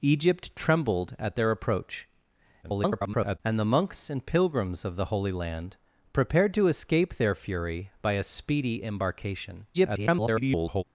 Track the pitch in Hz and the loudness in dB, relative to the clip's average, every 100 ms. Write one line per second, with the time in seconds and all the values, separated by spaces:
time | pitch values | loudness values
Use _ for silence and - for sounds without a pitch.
0 | 143 147 170 180 - - - 160 131 90 | 4 4 2 0 -6 -4 2 2 2 0
1 | 90 - 107 120 113 107 - 95 - - | -2 -6 -4 0 0 0 0 -2 -2 -14
2 | - _ _ _ _ _ - 101 180 214 | -14 _ _ _ _ _ -4 0 0 0
3 | 98 110 101 95 113 110 107 131 190 - | -2 0 0 -2 -2 0 4 2 2 -6
4 | - 135 - 170 185 139 95 90 98 90 | -6 -6 0 2 2 0 -2 -4 -6 -4
5 | 95 104 98 92 85 82 87 - _ _ | -2 -2 -2 -4 -4 -6 -8 -14 _ _
6 | _ - 123 160 202 196 185 151 - 160 | _ -2 2 2 2 4 2 2 0 0
7 | 180 - 110 95 - 90 85 85 98 _ | 0 2 0 0 -4 -4 -4 -6 -10 _
8 | - 101 95 - - 147 127 117 110 101 | -2 0 0 -4 -2 -2 -2 -4 -6 -2
9 | 95 - 101 95 - 90 104 175 185 101 | -2 -2 -8 -8 -10 -14 -6 0 2 2
10 | 104 170 113 113 131 87 85 98 92 | 0 0 2 2 2 0 0 -2 -2